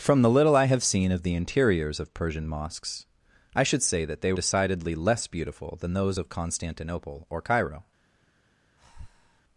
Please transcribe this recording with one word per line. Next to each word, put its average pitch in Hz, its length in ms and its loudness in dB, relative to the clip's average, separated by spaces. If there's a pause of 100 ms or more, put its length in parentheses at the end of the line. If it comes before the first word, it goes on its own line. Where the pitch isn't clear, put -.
From 139 220 6
the 117 80 6
little 147 240 6
I 135 100 6
have 127 180 2
seen 92 280 2
of 90 100 0
the 87 140 0
interiors 85 640 0
of 82 160 -10
Persian 80 320 -4
mosques, - 580 -8 (500)
I 127 60 2
should - 220 0
say 85 200 0
that 76 180 -6
they 95 120 0
decidedly 90 640 0
less 98 320 0
beautiful 80 520 -8
than 87 140 -4
those 98 260 0
of 87 100 -6
Constantinople 82 1000 -8
or 82 100 -6
Cairo. 85 460 -2 (1700)